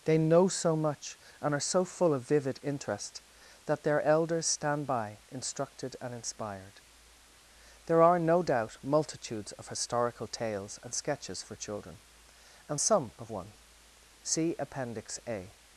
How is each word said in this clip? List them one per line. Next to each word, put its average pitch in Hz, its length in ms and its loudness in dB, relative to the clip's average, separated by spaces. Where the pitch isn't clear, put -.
They 160 120 6
know 165 300 8
so 165 280 2
much 156 420 -4
and 147 140 0
are 143 160 -2
so 185 160 4
full 175 280 2
of 127 140 -2
vivid 139 360 2
interest 135 580 -6
that 151 180 -2
their 147 180 2
elders 160 460 2
stand 147 400 -2
by 107 320 -2
instructed - 720 -8
and 123 120 -8
inspired. 101 680 -10
There 165 160 6
are, 175 180 8
no 165 220 4
doubt, 131 400 0
multitudes 135 720 -2
of - 140 -16
historical 120 600 -2
tales 104 560 -6
and 120 100 -10
sketches - 500 -6
for - 120 -12
children, 101 440 -10
and 147 140 -2
some 156 380 2
of 113 140 -12
one 104 240 -8
See 165 380 -2
Appendix 120 680 -8
A. 101 320 -8